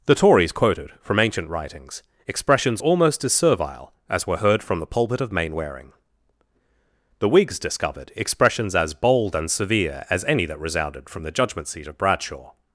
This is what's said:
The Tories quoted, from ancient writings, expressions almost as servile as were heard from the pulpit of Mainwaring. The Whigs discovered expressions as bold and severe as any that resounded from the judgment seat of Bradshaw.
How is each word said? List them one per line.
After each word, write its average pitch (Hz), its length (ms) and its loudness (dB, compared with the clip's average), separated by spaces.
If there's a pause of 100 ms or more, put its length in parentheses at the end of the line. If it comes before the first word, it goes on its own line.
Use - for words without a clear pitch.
The 147 80 6
Tories 120 360 6
quoted, - 500 0
from 104 180 0
ancient 101 300 0
writings, 76 540 -10 (220)
expressions - 560 2
almost 165 460 2
as 127 80 0
servile 76 640 0 (160)
as 92 160 -2
were 90 100 0
heard 104 260 2
from 87 180 -4
the 78 60 -6
pulpit 120 360 -2
of 113 100 -6
Mainwaring. 78 600 -6 (1300)
The 104 100 0
Whigs 165 280 4
discovered 73 560 -6
expressions 110 640 0
as 80 180 2
bold 117 400 0
and 80 160 -4
severe 95 600 -2
as - 160 -2
any 135 200 0
that 78 140 -10
resounded 76 480 -4
from - 160 -12
the 78 80 -6
judgment 87 360 -2
seat 73 200 -12
of 73 80 -14
Bradshaw. 76 560 -2 (220)